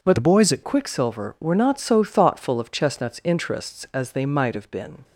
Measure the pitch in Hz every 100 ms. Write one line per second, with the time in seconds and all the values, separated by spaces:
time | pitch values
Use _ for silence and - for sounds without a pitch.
0 | - 180 170 202 214 131 - 285 - -
1 | 120 107 104 - 160 180 254 269 - 220
2 | 202 - 170 - - 120 117 - 147 -
3 | 120 - 175 170 - 113 - - - 135
4 | 127 135 135 147 127 104 - 98 82 -
5 | -